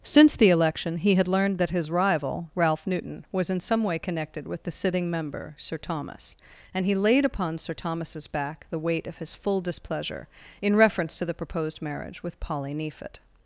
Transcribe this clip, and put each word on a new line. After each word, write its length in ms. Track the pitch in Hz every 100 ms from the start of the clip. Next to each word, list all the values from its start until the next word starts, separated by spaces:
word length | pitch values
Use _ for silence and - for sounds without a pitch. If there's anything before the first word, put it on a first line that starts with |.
Since 320 | - 285 302
the 140 | - 208
election 480 | 165 160 - 170 165
he 160 | 190
had 140 | 185 180
learned 320 | 190 196 185
that 100 | 175
his 220 | 175 156
rival, 580 | 175 196 160 139 131 165
Ralph 320 | - 165 156 -
Newton, 360 | 180 - 151 -
was 200 | 185 180
in 80 | 185
some 240 | - 226
way 160 | 214 165
connected 480 | - 165 156 - 156
with 160 | 170
the 80 | -
sitting 400 | - 190 180 175
member, 420 | 165 156 - - 147
Sir 200 | - 160
Thomas, 580 | - 160 139 - - - - - -
and 140 | 185 185
he 80 |
laid 280 | 196 214 254
upon 360 | 269 - 170 165
Sir 160 | -
Thomas's 500 | 160 170 165 160 160
back 400 | - 151 143 156 -
the 80 | 160
weight 260 | 160 165
of 140 | - -
his 160 | 156
full 260 | - 202 196
displeasure 680 | 180 - - 156 151 - - - - -
in 160 | 202
reference 440 | 208 220 - 160 -
to 60 |
the 100 | 170
proposed 480 | 165 165 170 156 -
marriage 400 | 151 143 - -
with 160 | 175 -
Polly 340 | - 147 139
Neefit. 460 | 147 156 - - - _ _